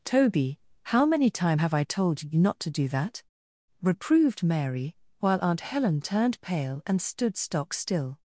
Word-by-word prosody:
"Toby, 175 - +2 0.2
how 245 +4 +4
many 300 -5 +4
time 170 -5 +1
have 165 0 +1
I 145 -1 +2
told 175 -5 -1
you 155 +2 -3
not 195 +5 +3
to 165 - -4
do 145 -2 -1
that!" 140 - -4 0.6
reproved 240 - +3
Mary, 145 -2 -1 0.2
while 190 -2 +2
Aunt 175 -1 0
Helen 235 - 0
turned 220 +7 0
pale 145 -6 -4
and 190 -3 0
stood 235 -1 -2
stock 150 -4 -3
still. 145 -6 -3
175 Hz, 165 wpm, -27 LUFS, 150-215 Hz, 0.6 s, how